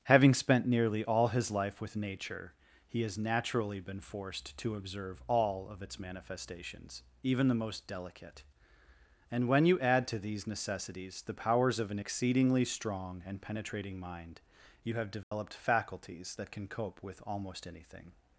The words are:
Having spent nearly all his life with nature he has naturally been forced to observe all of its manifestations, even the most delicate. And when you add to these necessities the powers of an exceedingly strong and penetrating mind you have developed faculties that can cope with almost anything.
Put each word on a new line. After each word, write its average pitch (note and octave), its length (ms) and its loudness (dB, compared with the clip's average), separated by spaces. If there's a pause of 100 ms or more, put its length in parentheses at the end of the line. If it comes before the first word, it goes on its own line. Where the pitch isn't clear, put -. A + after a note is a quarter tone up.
Having C3+ 280 10
spent B2 340 4
nearly A2+ 380 2
all A#2 220 4
his A2+ 240 0
life G2+ 280 -2
with G#2+ 160 -10
nature F#2+ 580 -8 (340)
he A#2 160 -2
has G#2 140 -4
naturally A2 640 0
been F#2+ 220 -10
forced - 560 -10
to A2 180 -4
observe F#2+ 520 -8
all G2+ 420 2
of G2+ 120 -12
its - 160 -12
manifestations, F2+ 1040 -10 (200)
even C3 240 4
the B2+ 80 4
most A2+ 320 -6
delicate. F2+ 560 -12 (880)
And A#2+ 160 2
when C#3 180 6
you F3+ 140 6
add B2+ 280 4
to A2+ 120 -4
these G#2 280 -6
necessities F#2+ 760 -6
the G#2 140 -8
powers A#2+ 440 2
of G#2+ 100 -2
an G2+ 100 -4
exceedingly B2+ 680 4
strong F#2 600 -4
and G2+ 160 -8
penetrating G2+ 580 -6
mind E2+ 400 -10 (440)
you A2+ 100 -2
have A2 160 -2
developed G#2+ 440 -6
faculties F#2 840 -2
that G2+ 140 -8
can G#2 160 -8
cope G2+ 340 -6
with G2 240 -12
almost G2 400 -6
anything. E2 460 -16 (280)